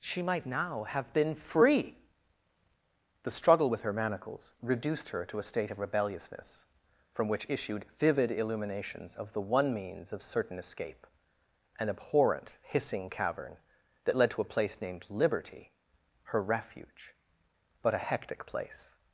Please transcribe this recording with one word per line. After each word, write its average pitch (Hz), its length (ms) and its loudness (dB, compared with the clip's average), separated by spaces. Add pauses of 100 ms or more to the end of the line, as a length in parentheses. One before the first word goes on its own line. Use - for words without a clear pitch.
She - 200 -4
might 175 240 -2
now 135 380 -4
have - 280 -4
been 156 220 4
free! 247 600 6 (1300)
The - 80 -4
struggle 160 400 6
with 113 140 0
her 104 100 0
manacles 104 600 -4 (100)
reduced 131 460 -2
her 90 160 -4
to 107 120 -8
a 104 60 -4
state 104 260 -2
of 101 80 -6
rebelliousness, 101 880 -4 (480)
from 113 140 0
which 107 200 -2
issued 110 380 -4 (120)
vivid 139 340 4
illuminations 101 840 -4
of 104 200 -10
the 107 80 -2
one 123 320 2
means 90 400 -8
of 98 80 -8
certain - 360 -4
escape; - 480 -10 (720)
an 107 120 -2
abhorrent 101 720 2
hissing 98 480 -2
cavern, - 480 -4 (480)
that - 100 2
led 120 140 6
to - 120 -2
a 101 80 -2
place 107 300 -2
named 92 300 -8
Liberty, - 640 -2 (500)
her 107 180 0
refuge, - 720 -6 (680)
but 117 120 4
a 98 40 -2
hectic - 480 -6
place. - 500 -8 (180)